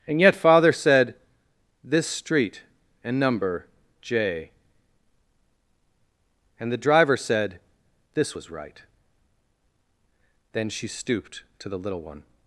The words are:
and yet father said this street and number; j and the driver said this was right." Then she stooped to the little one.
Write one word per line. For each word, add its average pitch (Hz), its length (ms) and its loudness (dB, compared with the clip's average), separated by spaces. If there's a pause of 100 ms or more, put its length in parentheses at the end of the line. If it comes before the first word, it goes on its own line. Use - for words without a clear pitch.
and 156 120 -2
yet 185 160 6
father 165 360 6
said 131 440 2 (680)
this 151 240 -2
street - 560 -4 (400)
and 123 160 -4
number; 98 480 -2 (340)
j 95 500 -4 (2000)
and 117 120 -6
the 120 60 -2
driver 139 400 4
said 107 420 -4 (540)
this - 220 -2
was 80 180 -14
right." 76 320 -16 (1700)
Then 110 160 -4
she - 180 -10
stooped - 560 -8 (160)
to - 100 -14
the 95 100 -8
little 92 240 -8
one. 73 220 -18 (220)